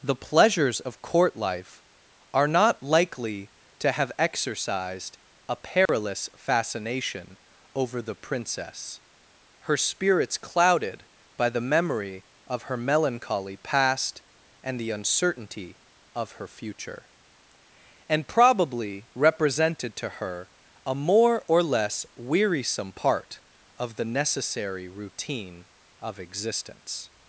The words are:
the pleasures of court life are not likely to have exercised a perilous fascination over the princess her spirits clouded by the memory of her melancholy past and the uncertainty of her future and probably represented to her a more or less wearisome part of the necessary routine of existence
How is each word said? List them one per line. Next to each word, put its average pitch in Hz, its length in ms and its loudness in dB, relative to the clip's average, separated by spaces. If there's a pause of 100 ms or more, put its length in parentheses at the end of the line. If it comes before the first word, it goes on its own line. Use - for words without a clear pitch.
the 135 120 0
pleasures 160 640 4
of - 240 -10
court 175 340 4
life 92 460 -6 (500)
are 143 140 4
not 180 340 4
likely 127 680 0 (260)
to 147 140 2
have 127 260 0
exercised 98 1000 -4 (280)
a 123 80 -2
perilous 117 800 0
fascination 113 1000 -4 (380)
over 123 240 -2
the 107 140 -6
princess - 880 -8 (640)
her 151 120 2
spirits 185 640 0
clouded 170 640 2 (320)
by 120 140 2
the 117 100 -2
memory 120 640 0 (220)
of 123 180 -6
her 127 140 -4
melancholy 120 800 0
past - 640 0 (400)
and 131 180 -6
the 113 100 -4
uncertainty 104 840 -2 (380)
of 117 180 -4
her 98 160 -10
future - 600 -12 (1000)
and 156 180 2
probably 131 880 2
represented 151 840 2
to 110 120 -6
her 92 420 -8 (360)
a 135 80 -2
more 214 520 4
or 165 160 4
less 117 440 0 (100)
wearisome 131 800 0
part - 460 -2 (360)
of 117 200 -6
the 120 100 -2
necessary 113 840 -4
routine 95 800 -10 (340)
of 107 180 -8
existence 101 920 -8 (180)